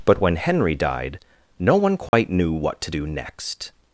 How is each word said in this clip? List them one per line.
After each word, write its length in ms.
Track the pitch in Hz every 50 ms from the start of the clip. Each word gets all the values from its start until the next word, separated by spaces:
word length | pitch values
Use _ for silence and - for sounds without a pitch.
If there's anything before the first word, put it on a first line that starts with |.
| -
But 140 | - 104 -
when 160 | 98 90 85
Henry 380 | 80 - 170 180 175 113 82 80
died, 460 | 69 78 71 65 62 64 67 73 - - _ _ _ _ _ _ -
no 160 | 90 - 180
one 200 | 202 202 196 196
quite 340 | 180 - - 110 117 110 -
knew 240 | 92 90 87 82 80
what 280 | 78 73 - - _
to 100 | - -
do 160 | - 76 73
next. 680 | 76 76 67 64 - _ - - - - _ - - _ _ _ _